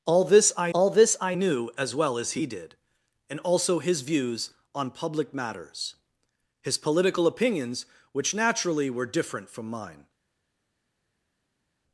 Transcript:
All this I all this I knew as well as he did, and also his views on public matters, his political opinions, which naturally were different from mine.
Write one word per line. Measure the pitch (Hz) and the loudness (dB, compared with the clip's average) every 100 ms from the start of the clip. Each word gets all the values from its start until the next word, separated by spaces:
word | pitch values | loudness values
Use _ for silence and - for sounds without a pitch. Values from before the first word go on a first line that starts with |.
All | - 175 | 4 4
this | 160 208 208 - | 8 8 6 0
I | 175 | 0
all | 170 196 | 2 4
this | 175 226 - | 6 4 4
I | 185 | -2
knew | 180 190 127 117 - | 0 0 0 -2 -4
as | 131 | -4
well | 127 151 120 | 0 -2 -2
as | 113 | -4
he | 127 131 | -4 -6
did, | 101 80 - _ _ _ _ _ | -8 -14 -20 _ _ _ _ _
and | 143 | -8
also | 180 175 180 170 | 0 0 2 0
his | 165 170 | 0 -2
views | 127 156 123 113 - _ _ | 0 0 0 -4 -8 _ _
on | 143 135 | -6 -6
public | - 165 156 143 | -6 -4 -4 -4
matters, | 135 120 98 76 - - - _ _ _ _ _ _ | -6 -8 -8 -14 -12 -12 -12 _ _ _ _ _ _
his | - 127 | -6 -4
political | 151 156 185 180 170 | 0 2 2 2 0
opinions, | - 247 180 120 123 - _ _ | 2 0 0 -4 -8 -12 _ _
which | 139 139 | -6 -4
naturally | 202 226 226 180 156 135 | 0 0 0 -2 -2 -2
were | 120 | -4
different | 123 165 - 113 95 | -2 -4 -4 -8 -10
from | - 110 | -14 -10
mine. | 113 98 76 71 _ _ _ _ _ _ _ _ _ _ _ _ _ _ _ _ _ _ | -10 -12 -16 -20 _ _ _ _ _ _ _ _ _ _ _ _ _ _ _ _ _ _